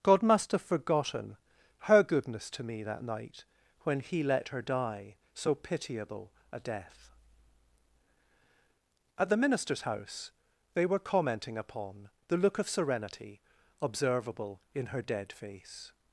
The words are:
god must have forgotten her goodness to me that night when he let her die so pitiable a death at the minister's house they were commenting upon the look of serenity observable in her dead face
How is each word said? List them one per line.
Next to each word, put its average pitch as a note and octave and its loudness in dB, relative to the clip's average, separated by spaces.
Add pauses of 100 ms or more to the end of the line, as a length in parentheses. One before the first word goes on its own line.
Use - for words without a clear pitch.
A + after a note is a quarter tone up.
god F#3+ 8
must A3 4
have F#3 0
forgotten C3+ -2 (460)
her G#3+ 10
goodness B2+ -2
to - -10
me A2+ -8
that G#2+ -8
night A#2 -8 (380)
when C#3+ 0
he D#3+ -2
let C#3 2
her C3 -6
die A2 -4 (180)
so D3+ 0
pitiable G#2+ -6 (220)
a A#2+ -10
death - -10 (2000)
at F#3+ 2
the G#3 4
minister's A#3+ 2
house G#2 -6 (420)
they F3 2
were F#3+ 2
commenting B2 0
upon G#2 -8 (220)
the E3+ 2
look G3 2
of G3+ -2
serenity A2 -4 (400)
observable A#2 -2 (120)
in B2+ -4
her C3 -6
dead G2+ -4
face - -16 (220)